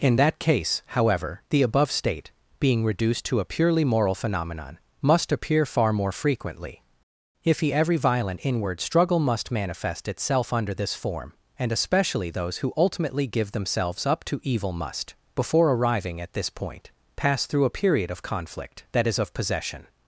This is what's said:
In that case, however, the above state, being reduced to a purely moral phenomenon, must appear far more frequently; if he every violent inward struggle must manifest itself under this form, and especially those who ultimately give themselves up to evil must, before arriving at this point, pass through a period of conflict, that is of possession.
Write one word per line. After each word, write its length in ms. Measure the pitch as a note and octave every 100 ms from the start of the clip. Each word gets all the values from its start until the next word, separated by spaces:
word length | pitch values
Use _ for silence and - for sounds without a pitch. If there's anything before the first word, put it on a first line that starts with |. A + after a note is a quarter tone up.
In 140 | C3+
that 240 | A#2 D3 -
case, 420 | E3 B2 D#2+ - -
however, 560 | B2+ A2+ F2+ D2+ E2+ _
the 100 | D3
above 300 | B2 C#3 D3
state, 400 | - A2+ D#2 - _ _ _
being 240 | C#3 A#2
reduced 400 | A2+ G#2+ A2+ A#2
to 140 | - A#2+
a 60 |
purely 400 | F#2 - E3+ E3
moral 300 | C#3+ A2+ G2+
phenomenon, 640 | F#2+ A2+ F#2 E2 E2 C#2 D2+ _ _
must 320 | C3+ E3 -
appear 320 | C#3+ - D#3
far 300 | D3 - A2
more 180 | G#2 G2
frequently; 680 | - D3 C3 F2 D#2 E2+ - _ _ _ _ _ _
if 160 | E3 D#3
he 120 | D3+
every 260 | C#3 D#3+ E3+
violent 420 | C3 B2 G2+ F2+
inward 380 | C#3 A#2+ G2+ F2+
struggle 380 | - E3 F3 E3+
must 320 | C#3+ A2+ -
manifest 560 | A#2 F#2+ E2+ F#2 E2 -
itself 440 | F#2 - C3+ A#2+
under 220 | A#2+ G#2
this 220 | F#2+ G2+
form, 380 | - A2 E2 B1+ _ _ -
and 120 | B2
especially 600 | A2+ - F#3 F#3+ A#2+ F2
those 260 | F#2 F2 F2
who 160 | B2+
ultimately 520 | - F3+ - D#3+ C3+ C3+
give 240 | A#2 G2+
themselves 560 | A2 F#2+ - F2+ G#2 C3+
up 160 | D#3
to 180 | - C#3
evil 300 | C#3 A#2 F#2+
must, 420 | F2 D#2+ - - - _
before 360 | - B2+ D#3+ D#3+
arriving 480 | B2 A#2+ A2+ F2+ E2+
at 140 | F2
this 160 | G#2+ -
point, 400 | - F#2+ A2 - _ _
pass 300 | - C#3+ C3+
through 200 | - D3
a 40 | C3+
period 400 | - G3 C3+ F2
of 140 | F2+
conflict, 640 | - G2 F2 - - - _
that 120 | B2
is 140 | A#2 A2
of 140 | G#2
possession. 560 | - G#2 F2 - D2 - _